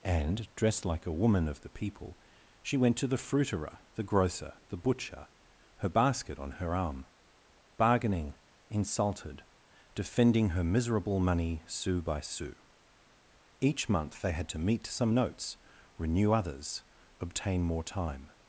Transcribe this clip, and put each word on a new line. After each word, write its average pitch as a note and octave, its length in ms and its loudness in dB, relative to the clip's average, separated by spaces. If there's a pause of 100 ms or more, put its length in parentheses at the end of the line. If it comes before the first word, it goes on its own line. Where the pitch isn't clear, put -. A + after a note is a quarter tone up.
And, F2+ 520 0
dressed - 280 0
like E2 220 -2
a F2 60 -4
woman F#2 360 2
of D2 140 -6
the - 80 -16
people, - 500 -8 (420)
she - 160 -2
went B2 200 6
to C#3 100 0
the B2 100 0
fruiterer, G#2 640 -2 (160)
the A2+ 80 -4
grocer, F#2 520 2 (140)
the G2 80 -6
butcher, G#2 500 -4 (500)
her G2 120 -2
basket A#2 500 0
on C#2 140 -8
her E2+ 220 -2
arm, D2+ 300 -2 (720)
bargaining, A2 580 2 (340)
insulted, G2+ 760 -2 (500)
defending A2 560 4
her F2 140 0
miserable G#2 560 0
money F2 460 0
sou F#2 360 -2
by D#2+ 180 -2
sou. - 340 -10 (1040)
Each C#3+ 300 0
month D#2+ 320 0
they F#2+ 100 0
had D#2+ 180 -4
to D2 100 -6
meet G#2 280 0
some A2+ 280 0
notes, - 440 -2 (400)
renew F2 340 2
others, E2 520 -2 (360)
obtain F2+ 420 -2
more E2 220 0
time. D2+ 480 -6 (180)